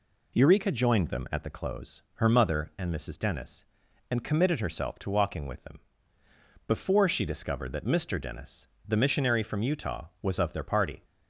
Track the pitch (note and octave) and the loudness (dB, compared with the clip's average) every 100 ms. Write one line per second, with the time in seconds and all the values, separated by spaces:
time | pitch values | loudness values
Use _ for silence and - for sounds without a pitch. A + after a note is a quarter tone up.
0 | _ _ _ - C#3+ G3 G3+ A#2+ A#2+ A2+ | _ _ _ 4 8 6 4 2 4 4
1 | D2+ B1+ - D2+ D2+ - C#2+ A1+ - - | 2 -2 -2 -4 -4 -6 -6 -6 -10 -12
2 | _ - A2+ A#2+ F#2+ D#2 D2+ - F2+ D#2+ | _ 0 4 4 4 2 -2 -6 -4 -2
3 | - - G#2+ D2 A#1+ - _ _ _ _ | -4 -2 -2 -2 -6 -12 _ _ _ _
4 | _ A#2+ - D3+ F3+ C#3+ F#2+ - B1 - | _ -6 0 2 2 0 -2 -2 -6 -6
5 | - G2+ G2+ D#2+ C#2 C2 - - _ _ | -2 0 0 -2 -8 -10 -14 -18 _ _
6 | _ _ _ _ _ - - A2+ - G3+ | _ _ _ _ _ -20 -4 -2 2 4
7 | G3 - E2+ D#2 - C#2+ C2+ C#2 A2+ E3 | 4 2 -2 -2 -2 -4 -4 -4 0 0
8 | - D#2+ C2+ A#1 - - - _ - A2 | 0 -4 -6 -10 -10 -12 -14 _ -2 2
9 | C3 - C3 A#2 G#2 G2+ A#2+ D3+ D2+ A1+ | 2 2 2 0 0 -2 -2 -2 -4 -8
10 | D#2 _ G2 F#2+ E2+ D#2+ - G#2+ F2 - | -10 _ -2 0 0 -2 -2 0 0 -4
11 | _ _ | _ _